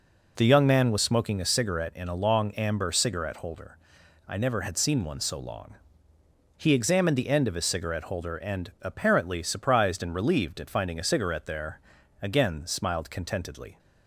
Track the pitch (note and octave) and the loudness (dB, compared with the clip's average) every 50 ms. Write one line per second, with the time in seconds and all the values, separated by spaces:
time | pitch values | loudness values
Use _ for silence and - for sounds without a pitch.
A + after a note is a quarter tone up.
0 | _ _ _ _ _ _ _ - A#2 A2+ C3+ C#3+ C#3+ C3+ C3+ C3 B2+ B2 G#2+ G#2 | _ _ _ _ _ _ _ 4 6 8 8 8 8 6 6 6 4 4 2 2
1 | - - A#2 A#2 A2 - G#2+ F#2+ E2+ - - - A#2+ G2+ F2 E2 E2 E2 - - | 2 2 2 2 2 0 -4 -2 -2 0 0 0 0 -2 -2 -2 -4 -4 -6 -8
2 | F2+ F2 F2 F2+ G2 G#2+ A2+ A2 G#2+ G#2 - - A2 G#2+ G#2+ G2+ G2 E2+ E2 - | -8 -6 -4 0 2 2 4 4 2 0 -2 -2 -2 -2 0 0 -2 0 0 0
3 | - B2+ F#2+ F2 D#2+ D2 - - - E2+ D#2+ - - - - _ _ _ - - | 0 0 -2 -4 -6 -6 -6 -8 -10 -10 -10 -12 -14 -18 -20 _ _ _ -20 -20
4 | - - _ _ _ - F#2 G2 G#2 - A#2+ G2+ - - E2+ - - D3+ D3+ B2+ | -20 -20 _ _ _ -8 -4 -2 -2 0 0 -2 -4 -4 -4 -2 0 0 0 0
5 | F2+ D2+ C#2+ C2+ - - - C#2+ B1+ A#1+ A1+ G#1 G1+ - - - _ - _ _ | 0 -4 -6 -6 -6 -6 -6 -6 -8 -10 -10 -12 -14 -16 -20 -20 _ -20 _ _
6 | _ _ _ _ _ _ _ _ _ _ _ _ - D#3+ C#3+ B2 A#2 - F3+ F#3 | _ _ _ _ _ _ _ _ _ _ _ _ 4 4 4 6 4 4 4 4
7 | F#3 E3+ D3 B2+ - G#2+ C#3 D3+ C3+ G#2+ E2+ F2 - - - F2+ E2+ E2+ E2 D#2+ | 4 4 2 2 2 2 2 2 2 2 0 -2 -2 -2 -2 -2 -2 -2 -4 -4
8 | D#2+ - G2 F2 E2 E2+ E2 D#2+ E2 G#2 G2 F#2+ F2 - - _ - F#2+ - - | -4 -6 -6 -6 -6 -6 -8 -6 -6 -6 -4 -4 -6 -8 -12 _ -10 -10 -8 -2
9 | - A3 G#3+ D3+ F2 F2 F2+ E2+ E2 - - G#2+ - C3+ B2+ A#2 G#2+ F#2+ F2 - | 2 4 4 4 2 0 -6 -4 -4 -6 -8 -4 2 4 4 4 4 4 0 -2
10 | - E2+ E2+ F2+ G2+ C#3+ F#3 C#3+ F#2 D2 - - D#2 - - A2 F#2+ F2+ E2 E2 | -4 -4 -2 0 0 2 2 2 0 -2 -6 -10 -12 -4 -2 -2 -2 -2 -4 -4
11 | F2 - F3+ D3 G#2 F2 E2 D#2 - - D#2 D#2 D2+ D#2 - - _ - - _ | -2 0 0 0 0 -2 -4 -4 -6 -8 -8 -6 -8 -8 -10 -14 _ -20 -20 _
12 | _ _ _ - - G2+ G2 C#3+ C3 F#2+ D#2+ D2+ D#2 - - - - F2+ E2+ E2 | _ _ _ -10 -8 -2 0 2 2 2 -2 -6 -8 -8 -6 -4 -2 -2 -2 -4
13 | D#2+ - - F#2+ F2 - - F#2+ F2 - C#2 B1+ A#1+ G#1 - _ _ _ _ _ | -6 -6 -8 -8 -6 -4 -4 -4 -4 -8 -12 -12 -14 -16 -16 _ _ _ _ _
14 | _ | _